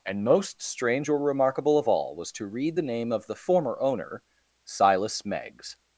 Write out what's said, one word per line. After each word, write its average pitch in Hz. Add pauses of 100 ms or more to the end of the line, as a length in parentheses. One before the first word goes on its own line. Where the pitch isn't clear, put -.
And 101
most 156
strange 127
or 147
remarkable 139
of 143
all 73
was 85
to 107
read 139
the 175
name 117
of 107
the 104
former 165
owner 123 (400)
Silas 98
Meggs. 69 (200)